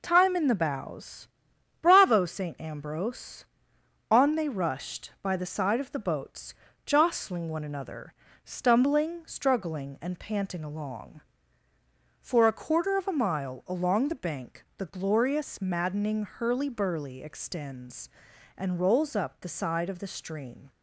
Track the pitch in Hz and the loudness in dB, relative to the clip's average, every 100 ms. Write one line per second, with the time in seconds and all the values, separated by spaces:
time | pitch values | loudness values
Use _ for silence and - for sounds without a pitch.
0 | - 339 370 359 294 190 160 135 - - | 6 6 6 4 2 2 0 -2 -8 -12
1 | - - - _ _ _ _ _ 330 370 | -14 -18 -20 _ _ _ _ _ 8 8
2 | 349 220 175 - 180 - 160 151 147 156 | 8 6 2 -4 -6 -6 -8 -6 -4 -2
3 | 214 240 - - - _ _ _ _ _ | -2 -4 -14 -18 -20 _ _ _ _ _
4 | _ 226 285 311 302 208 165 135 - - | _ 6 6 2 -2 0 -2 -2 -8 -12
5 | - _ 196 185 180 - 190 240 269 262 | -14 _ -4 -2 -4 -2 0 0 -2 -4
6 | 190 151 - - - - - _ - 285 | -2 -2 -4 -14 -18 -20 -20 _ 2 4
7 | 339 - - 175 165 156 151 143 131 120 | 4 2 -6 -6 -4 -4 -4 -6 -6 -10
8 | - _ _ - - - 254 240 269 294 | -14 _ _ -20 -16 -2 4 6 6 2
9 | 311 339 320 - 269 247 180 156 139 139 | 0 -6 -12 -2 0 0 0 -6 -6 -6
10 | 180 180 - 208 196 170 151 156 143 113 | -6 -8 -4 -4 -2 -6 -6 -6 -8 -8
11 | - 156 _ _ _ _ _ _ _ _ | -12 -18 _ _ _ _ _ _ _ _
12 | _ _ - 240 226 220 - 311 359 392 | _ _ 0 4 4 2 0 0 2 0
13 | 381 320 208 156 139 131 - 180 180 202 | 0 0 0 0 -4 -8 -6 -2 2 2
14 | 285 277 170 143 123 - _ - 190 180 | 0 -2 -4 -6 -8 -18 _ -10 -10 -4
15 | 196 220 254 294 285 - 185 175 180 196 | 0 2 2 0 -4 -6 -2 0 -2 -2
16 | 208 214 208 - 233 247 285 226 196 165 | -2 -2 -4 -4 -2 0 -2 -2 -2 -2
17 | 143 127 147 - - 165 143 131 127 - | -6 -10 -12 -12 -8 -6 -6 -8 -12 -14
18 | - - - - - - 185 175 180 247 | -18 -20 -20 -20 -20 -6 -4 2 4 4
19 | 311 214 147 _ 170 - 175 165 175 180 | 2 -2 -2 _ -12 -6 -2 0 -2 -6
20 | 196 - - 156 131 - 139 _ | -8 -10 -10 -10 -10 -14 -20 _